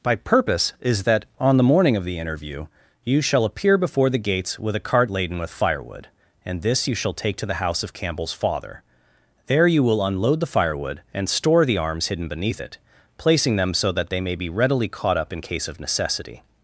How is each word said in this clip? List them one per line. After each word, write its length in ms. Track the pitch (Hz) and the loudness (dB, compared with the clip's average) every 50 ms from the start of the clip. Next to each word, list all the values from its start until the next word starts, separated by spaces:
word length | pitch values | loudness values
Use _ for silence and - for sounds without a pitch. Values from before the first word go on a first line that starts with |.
| - | 0
By 120 | 123 117 | 0 -2
purpose 580 | 107 _ - 220 262 254 - 92 85 - - - _ | -2 _ 2 2 4 4 2 0 0 0 -4 -4 _
is, 220 | - 123 117 98 95 | -2 0 0 0 2
that 220 | 120 113 107 - _ _ _ | 2 2 2 0 _ _ _
on 180 | 131 135 135 | 2 4 6
the 60 | 131 127 | 6 6
morning 320 | 123 143 180 185 147 113 | 6 6 6 4 4 2
of 100 | 101 87 | 0 -2
the 120 | 90 90 | -4 -6
interview 480 | 82 80 80 80 76 76 73 71 71 76 - _ _ _ _ _ _ _ | -6 -6 -6 -6 -8 -8 -10 -10 -10 -10 -12 _ _ _ _ _ _ _
you 180 | 123 131 151 | 0 0 0
shall 240 | 143 - - 127 113 | 2 2 2 2 2
appear 320 | 107 _ - - 196 196 | 0 _ 0 2 2 4
before 320 | 190 180 151 - 139 131 131 | 4 2 0 2 2 2 2
the 80 | 123 | 2
gates 400 | 123 98 101 95 92 90 - - | 0 0 0 -2 -2 -2 -6 -8
with 180 | - 107 110 101 | -6 -4 -4 -4
a 40 | 107 | -4
cart 320 | - - - 120 123 113 | -2 2 2 2 2 2
laden 300 | 98 95 92 82 87 87 | 0 -2 -2 -2 -4 -6
with 120 | 85 - | -6 -8
firewood, 560 | - - 107 87 78 69 58 58 50 50 - - _ _ _ _ _ _ _ | -2 0 0 0 0 -2 -6 -12 -16 -16 -18 -20 _ _ _ _ _ _ _
and 160 | 92 92 85 | -8 -6 -2
this 260 | 85 110 127 - - | 0 0 0 0 0
you 80 | - 117 | -2 -4
shall 180 | - - 101 90 | -2 -2 -4 -4
take 220 | - - 107 98 | -2 -4 -4 -2
to 80 | - - | -2 -6
the 100 | 101 87 | -6 -4
house 280 | 87 98 87 85 - - | -2 -2 -2 -2 -2 -6
of 100 | 85 _ | -8 _
Campbell's 400 | - 101 87 82 85 82 - - | -8 -8 -6 -4 -6 -6 -6 -4
father. 480 | - - 95 80 67 - 50 50 - _ _ _ _ _ _ _ _ _ _ _ _ _ | -2 -2 -2 -2 -2 -6 -10 -16 -16 _ _ _ _ _ _ _ _ _ _ _ _ _
There 200 | - 131 151 170 | 0 4 4 6
you 160 | 175 170 151 131 | 6 6 4 4
will 220 | 120 110 107 98 | 4 4 2 2
unload 340 | 98 98 92 101 120 156 160 | 0 0 0 2 2 2 0
the 80 | 165 | -2
firewood, 540 | - - 104 87 80 76 71 71 67 73 78 _ _ - | 0 2 2 2 2 -2 -4 -6 -8 -8 -10 _ _ -6
and 160 | 98 98 - | -4 -4 -2
store 360 | - - - 156 160 170 160 | -4 -2 2 4 4 4 4
the 120 | 127 107 | 4 2
arms 300 | 90 80 80 80 82 - | 0 0 -2 -4 -4 -4
hidden 220 | - 101 82 85 | -4 -4 -4 -4
beneath 340 | 78 78 80 92 113 98 - | -6 -6 -4 -4 -4 -4 -4
it, 180 | 65 - - _ _ _ _ _ _ _ _ | -10 -14 -14 _ _ _ _ _ _ _ _
placing 380 | - - 160 165 147 - 139 110 | -2 2 2 2 4 2 2 2
them 180 | 98 92 92 | 2 2 0
so 200 | 87 - - 98 | 0 0 -2 0
that 160 | 87 90 85 - | -2 -2 -4 -4
they 100 | 95 92 | -4 -4
may 160 | 92 90 90 | -2 -4 -4
be 140 | 82 90 85 | -4 -6 -6
readily 400 | 82 101 123 131 139 127 113 95 | 0 0 0 2 2 0 -2 -4
caught 280 | - - - 98 90 | -4 -2 0 0 0
up 160 | 82 78 _ | 0 -2 _
in 80 | 87 80 | -8 -10
case 280 | - - 87 78 - - | -8 -6 -6 -6 -6 -8
of 100 | 73 - | -10 -10
necessity. 640 | 73 - - - 92 80 - - - 57 58 - _ _ _ _ | -8 -6 -4 -4 -2 -4 -4 -6 -8 -12 -16 -18 _ _ _ _